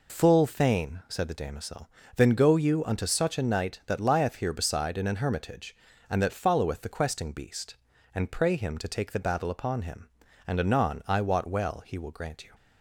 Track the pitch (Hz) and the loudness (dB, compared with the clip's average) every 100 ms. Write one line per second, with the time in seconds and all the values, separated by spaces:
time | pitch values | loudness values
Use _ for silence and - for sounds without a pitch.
0 | _ - 165 165 151 - 139 101 73 87 | _ 4 6 8 4 2 2 4 0 -10
1 | - - 82 82 71 71 - - - _ | -10 -6 -4 -4 -8 -8 -12 -14 -18 _
2 | - - 123 113 143 160 147 156 139 110 | -12 4 4 6 6 6 2 0 0 -2
3 | - - 160 - 127 101 95 - - 101 | -2 0 -2 0 0 0 0 -6 -6 -2
4 | 110 156 131 - 90 76 - 76 78 92 | 2 2 2 -2 -4 -2 -2 -2 -2 -2
5 | 98 101 139 90 - - - _ _ _ | -4 -2 -2 -4 -6 -14 -16 _ _ _
6 | _ 101 98 - 185 170 87 - - - | _ 0 0 2 2 2 2 -2 -8 -2
7 | 143 - 78 73 64 - - - _ _ | -2 -2 -8 -8 -12 -14 -14 -18 _ _
8 | _ 95 90 - 165 175 98 78 - - | _ -4 -4 0 0 0 -4 -4 -6 -6
9 | 104 - 90 87 87 87 127 127 85 - | -4 -4 -2 -2 -4 -4 -4 -4 -6 -10
10 | - _ _ _ - 90 90 131 90 69 | -18 _ _ _ -4 0 2 2 2 -2
11 | - 98 98 92 85 101 95 - - 90 | -2 -2 2 0 0 -4 -4 -8 -10 -10
12 | 76 - 82 78 - - _ _ | -10 -10 -12 -12 -20 -20 _ _